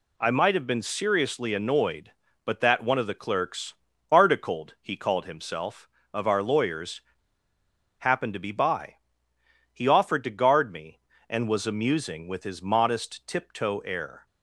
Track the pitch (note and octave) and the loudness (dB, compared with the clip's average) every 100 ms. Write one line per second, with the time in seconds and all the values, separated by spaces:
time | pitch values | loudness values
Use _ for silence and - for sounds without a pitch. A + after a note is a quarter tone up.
0 | _ _ A2+ B2+ F#3 F#3 B2+ A#2+ - - | _ _ 0 4 4 2 -2 -4 -4 -4
1 | G3+ G3 C3 - A#2+ G2+ A2 D3 G2+ D#2 | 0 0 0 -4 -4 -2 0 2 0 -4
2 | - _ _ _ - A2 A#2+ A#2+ A2+ C3+ | -14 _ _ _ -6 2 2 2 2 0
3 | G#2+ G2 - G2 F2+ - - _ _ _ | 0 -6 -2 -2 -2 -6 -12 _ _ _
4 | _ E3 F#3+ C#3+ - E2+ D2+ _ - F#2+ | _ 6 6 2 -2 -6 -8 _ -12 -4
5 | - F#2 F#2 D#2+ - E2 F#2 - - _ | -2 -2 -4 -12 -8 -6 -8 -10 -20 _
6 | _ G#2 G2+ G2+ G#2 D3 G#2+ D#2+ F2 - | _ -4 0 0 2 0 0 -4 -10 -14
7 | _ _ _ _ _ _ _ _ _ _ | _ _ _ _ _ _ _ _ _ _
8 | B2+ C3 A#2 G2 G2 G#2+ D3 B2 D2 _ | 0 2 0 -6 -8 -2 0 0 -6 _
9 | _ _ _ _ _ _ _ _ B2 E3 | _ _ _ _ _ _ _ _ 4 6
10 | G3 D3 B2 G#2 B2+ D3 C3 E2 D#2 _ | 4 -2 -4 2 4 6 2 -8 -16 _
11 | _ _ _ A2+ A2+ G#2+ A2 G#2+ A#2 D#3 | _ _ _ -4 0 0 0 -2 0 -2
12 | C3+ D#2+ E2+ F#2 G2+ F2 F#2+ A2 A#2 A#2 | -4 -12 -8 -8 -8 -8 0 2 4 0
13 | - - - F#3 - - A2 G2+ F#2+ F2+ | -6 -14 -8 -8 -8 -4 -2 -2 -6 -8
14 | C#2+ - _ _ | -8 -14 _ _